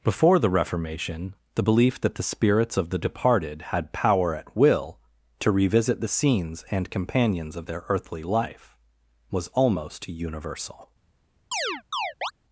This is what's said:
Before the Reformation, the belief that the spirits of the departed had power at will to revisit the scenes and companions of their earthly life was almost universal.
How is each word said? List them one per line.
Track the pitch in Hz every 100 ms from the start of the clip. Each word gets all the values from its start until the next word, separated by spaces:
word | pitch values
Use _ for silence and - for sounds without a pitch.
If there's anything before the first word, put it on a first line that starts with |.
Before | - - 165 185
the | 110
Reformation, | 90 82 87 80 80 - 80 92 - _
the | -
belief | 104 110 127 -
that | 104
the | -
spirits | - - 107 104 113 -
of | 85
the | 87
departed | - - 127 113 80 76
had | - 90 78
power | - 110 98 87
at | 78 -
will | 104 147 90 71 - _ _ _ _
to | 113
revisit | 98 95 113 113 -
the | 110
scenes | - 147 113 82 82 -
and | 98 90
companions | 101 90 131 120 90 78 82
of |
their | 82 85 -
earthly | 95 - 82
life | 82 110 82 - - _ _ _ _ _ _
was | 92 82
almost | - 131 90 76 - -
universal. | 82 82 78 78 76 - - - _ _ _ _ _ _ 880 523 302 _ 988 831 - - _ _